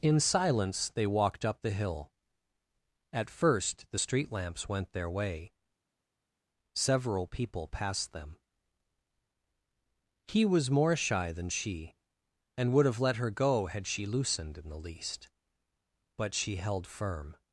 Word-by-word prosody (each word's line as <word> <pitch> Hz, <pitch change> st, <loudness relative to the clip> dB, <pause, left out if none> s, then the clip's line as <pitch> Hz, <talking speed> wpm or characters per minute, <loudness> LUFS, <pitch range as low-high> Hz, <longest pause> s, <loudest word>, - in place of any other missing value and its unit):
In 155 Hz, -1 st, +6 dB
silence 110 Hz, -, +3 dB
they 110 Hz, -, -1 dB
walked 100 Hz, +1 st, +1 dB
up 110 Hz, -, -2 dB
the 115 Hz, -, -2 dB
hill. 90 Hz, -8 st, -4 dB, 1.0 s
At -, -, -3 dB
first -, -, +2 dB
the -, -, -3 dB
street 135 Hz, +4 st, +1 dB
lamps 85 Hz, -3 st, -5 dB
went 95 Hz, -2 st, -4 dB
their 90 Hz, -2 st, -4 dB
way. 95 Hz, -2 st, -4 dB, 1.2 s
Several 120 Hz, -9 st, +2 dB
people 100 Hz, -9 st, -6 dB
passed 100 Hz, -1 st, -3 dB
them. 75 Hz, +1 st, -13 dB, 1.9 s
He 215 Hz, +1 st, +4 dB
was 170 Hz, -10 st, +4 dB
more 155 Hz, +4 st, +5 dB
shy 90 Hz, -, +1 dB
than 85 Hz, +2 st, -7 dB
she, 85 Hz, -4 st, -4 dB, 0.6 s
and 125 Hz, 0 st, +2 dB
would 145 Hz, +1 st, +7 dB
have 125 Hz, -3 st, +1 dB
let 130 Hz, -3 st, +3 dB
her 120 Hz, -1 st, -1 dB
go 125 Hz, -3 st, +2 dB
had 95 Hz, +2 st, -7 dB
she 100 Hz, +3 st, -1 dB
loosened 100 Hz, -, -1 dB
in 85 Hz, -3 st, -15 dB
the 75 Hz, 0 st, -11 dB
least. 85 Hz, 0 st, -8 dB, 0.9 s
But -, -, -3 dB
she 105 Hz, -2 st, 0 dB
held 95 Hz, -1 st, -4 dB
firm. 80 Hz, -8 st, -7 dB
100 Hz, 140 wpm, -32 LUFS, 90-125 Hz, 1.9 s, would